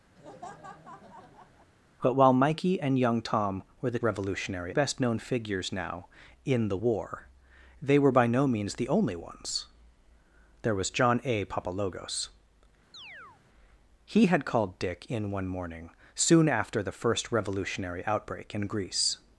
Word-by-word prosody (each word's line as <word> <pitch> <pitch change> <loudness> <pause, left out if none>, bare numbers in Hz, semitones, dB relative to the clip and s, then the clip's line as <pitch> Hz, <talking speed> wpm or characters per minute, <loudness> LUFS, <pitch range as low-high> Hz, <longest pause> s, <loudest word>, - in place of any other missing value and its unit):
But 130 -2 +2
while 135 -1 +8
Mikey 155 +8 +2
and 135 -2 +1
Young 115 -2 +2
Tom 100 -4 -2 0.2
were 125 - -2
the 120 - -3
revolutionary 100 -4 -3
best 145 +4 0
known 120 -3 +1
figures 110 -6 -4
now - - -7 0.4
"in 120 -5 +1
the 95 -2 -2
war," 115 +4 -3 0.5
they 140 +1 +5
were 140 -1 +6
by 125 -2 +6
no 130 +4 +3
means 105 -5 -2
the 120 - -4
only 195 - +2
ones. 85 - -6 1.0
There 115 -3 +1
was 95 -2 -2
John 120 -3 +3
A. 115 -8 -1
Papalogos. 95 0 -5 1.8
He 215 +1 +5
had 180 -6 +2
called 105 -5 -1
Dick 90 0 -6
in 105 -4 -5
one 95 -2 -4
morning 85 -3 -9 0.2
soon 165 -2 +7
after 105 -9 0
the - - -6
first - - -1
revolutionary 95 -2 -3
outbreak 100 -4 -4
in 105 -1 -4
Greece. 100 -3 +1
110 Hz, 135 wpm, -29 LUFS, 95-130 Hz, 1.8 s, while